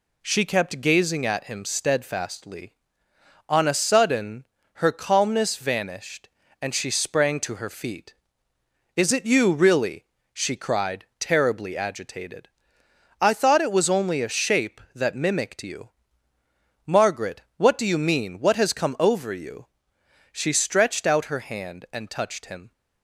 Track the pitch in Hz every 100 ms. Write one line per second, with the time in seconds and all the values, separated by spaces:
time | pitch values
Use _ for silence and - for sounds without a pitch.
0 | _ _ - - 208 190 170 139 147 165
1 | 170 160 120 104 - 104 98 - 143 135
2 | - 101 90 - 101 90 90 _ _ _
3 | _ _ _ _ - 156 156 139 - 214
4 | 220 120 104 113 - _ _ - 165 -
5 | - 196 208 220 214 - 131 120 98 92
6 | - - _ _ _ _ 135 - 139 -
7 | - 156 147 147 - 104 110 - 127 90
8 | - _ _ _ _ _ _ _ _ -
9 | 175 254 214 262 226 147 190 165 104 80
10 | _ _ _ - - 123 - 110 95 95
11 | - _ - 160 135 107 98 82 101 95
12 | - 92 90 98 _ _ _ _ _ _
13 | _ _ 202 220 262 302 294 190 175 190
14 | 190 156 117 - - 202 107 _ - 123
15 | 123 117 170 196 107 - 101 78 - _
16 | _ _ _ _ _ _ _ _ - 185
17 | 214 131 104 - _ _ 214 269 220 165
18 | 156 156 101 90 156 220 202 - 156 127
19 | 185 226 123 92 71 - - _ _ _
20 | _ _ _ - 156 147 - 190 233 -
21 | 165 151 151 139 - 107 92 87 98 117
22 | 107 - 110 - - 90 98 _ _ _